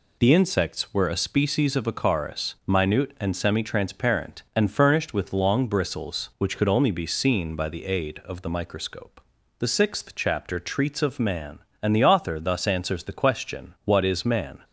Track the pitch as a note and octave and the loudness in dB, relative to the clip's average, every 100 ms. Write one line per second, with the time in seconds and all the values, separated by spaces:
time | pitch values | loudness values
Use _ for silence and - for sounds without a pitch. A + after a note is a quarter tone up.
0 | _ _ A#2+ E3+ F#3 - E2 - - G2+ | _ _ 6 6 4 2 0 -4 -4 0
1 | F2 E2+ - C#3+ C#3+ - D3 C3 A#2 - | 0 0 -2 0 0 0 0 0 -4 -2
2 | G#2 D#2+ D2 - - - - F#2+ F#2+ A2 | 0 0 -2 -8 -10 -8 0 2 4 2
3 | C#3+ - G2+ F#2 G#2 G#2+ A2 G#2+ G2 - | 0 -4 -4 0 0 0 -2 -2 -2 -2
4 | B2 G2 - - _ - G2+ - C#3+ D#3 | -2 0 -4 -16 _ 0 0 4 4 4
5 | - G#2 F#2 F#2+ F#2+ A2 B2 G2+ F2 D#2+ | 0 -4 -2 0 2 2 0 0 -2 -6
6 | D2+ - - _ G2 - G2 G#2 C#3 E2+ | -8 -8 -10 _ -4 0 2 4 2 0
7 | E2 - C3 A2 D#2+ D#2+ D#2 E2 F#2 F#2+ | -4 -2 0 0 -2 -4 -4 -6 -4 -4
8 | D#2 - - F2+ E2+ E2+ E2+ - - - | -4 -10 -10 -8 -4 -4 -4 -8 -10 -12
9 | - - _ _ _ _ B2 - G#3 - | -18 -20 _ _ _ _ -4 0 0 -2
10 | - - G2 D2+ - F2 - - D3 C#3+ | -12 -4 -2 -2 -4 -6 -4 -2 -2 0
11 | D3 - G#2+ E2+ D2 D2+ _ _ G#2+ G#2+ | -4 0 -2 -2 -6 -14 _ _ 2 4
12 | C#3 F#3+ - D#2+ E2+ F2+ - F#2 - F#2 | 6 4 0 -4 -2 0 0 -2 -2 -4
13 | - - C3+ B2 - C#2 - - - G2+ | -4 0 0 0 -8 -10 -14 -10 2 4
14 | F#2 F#2 A#2+ A#2 C#2+ C#2 _ | 4 0 0 -2 -4 -12 _